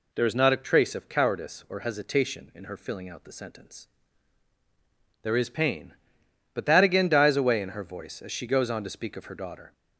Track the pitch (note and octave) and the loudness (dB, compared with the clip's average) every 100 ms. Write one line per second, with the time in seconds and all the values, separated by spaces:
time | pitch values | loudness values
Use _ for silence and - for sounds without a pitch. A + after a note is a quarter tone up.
0 | _ - A#2 A2+ C3+ C3 - D#3+ B2 G2 | _ -2 0 4 4 4 4 4 4 -2
1 | _ - B2+ F#2 D#2+ - - G2 A#2+ G#2 | _ 0 2 0 -8 -12 -10 -6 -6 -6
2 | G2 C#3 B2+ - - - G2 G2+ - G2+ | -2 0 0 -6 -14 -16 -12 -10 -6 -8
3 | F#2 E2+ - - F#2+ - - - - _ | -8 -12 -16 -14 -14 -14 -20 -20 -20 _
4 | _ _ _ _ _ _ _ _ _ _ | _ _ _ _ _ _ _ _ _ _
5 | _ _ A2 A#2+ A#2+ - D#3 E2 D#2 - | _ _ -2 0 0 -2 -2 -2 -12 -20
6 | _ _ _ _ _ - A2 E3 G3 F#3 | _ _ _ _ _ -6 4 6 6 4
7 | F#3 D3 D3 C#3 B2+ A2+ F#2+ G2+ F2 F2+ | 4 6 6 4 2 2 -2 -8 -10 -10
8 | D#2 - G#2+ - A#2 C3 A#2 A2+ G#2 - | -12 -14 -10 -8 0 0 0 -2 -6 -8
9 | A2+ F#2+ - F#2 F#2 D#2+ - _ _ | -8 -8 -12 -10 -10 -10 -18 _ _